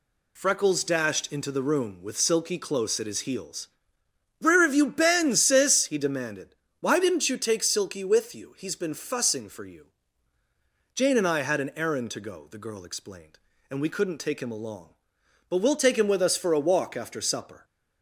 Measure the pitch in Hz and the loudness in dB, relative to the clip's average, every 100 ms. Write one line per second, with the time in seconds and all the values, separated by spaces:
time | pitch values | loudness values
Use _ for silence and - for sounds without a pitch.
0 | _ _ _ - 190 196 196 175 - 165 | _ _ _ -2 0 2 2 2 0 2
1 | 156 - - 147 143 139 131 151 113 92 | 2 0 -4 -6 -4 -2 0 0 -2 -8
2 | 95 117 - 165 165 175 - 139 110 - | -10 -2 2 2 0 -8 -2 -2 -2 -4
3 | 107 98 - 123 76 - - _ _ _ | -6 -6 -6 -6 -8 -14 -16 _ _ _
4 | _ _ _ _ 320 359 330 277 277 - | _ _ _ _ 4 6 6 4 2 4
5 | 330 349 320 202 - 262 277 - - 151 | 4 4 2 2 6 6 6 2 2 -2
6 | 139 135 120 98 87 _ _ _ 180 320 | -2 -2 -6 -10 -16 _ _ _ 2 4
7 | 370 349 - 254 226 226 - 214 190 196 | 4 2 -2 -2 -2 0 0 0 -2 -6
8 | 190 220 226 113 92 - 190 160 165 147 | 2 2 0 -16 -18 -14 -12 -8 -6 -8
9 | - 247 - 139 101 - 98 85 73 _ | -8 -2 -2 -2 -8 -14 -16 -18 -20 _
10 | _ _ _ _ _ _ _ _ _ - | _ _ _ _ _ _ _ _ _ 0
11 | 269 247 185 156 131 151 139 156 160 143 | 2 4 2 0 0 0 -2 -4 -2 -2
12 | 113 117 104 87 73 110 110 101 87 - | -4 -8 -10 -14 -16 -12 -12 -12 -12 -12
13 | - 92 78 _ _ _ _ 139 156 - | -12 -18 -20 _ _ _ _ -4 -4 0
14 | 196 151 - 147 123 110 110 101 - _ | -2 -2 -4 -4 -6 -8 -8 -10 -16 _
15 | _ _ _ _ _ 180 233 302 262 220 | _ _ _ _ _ 2 2 4 2 4
16 | 208 196 180 - 180 151 147 180 117 123 | 2 2 2 0 0 2 4 2 0 -8
17 | 110 113 - 127 - - _ _ _ _ | -10 -6 -4 -4 -8 -20 _ _ _ _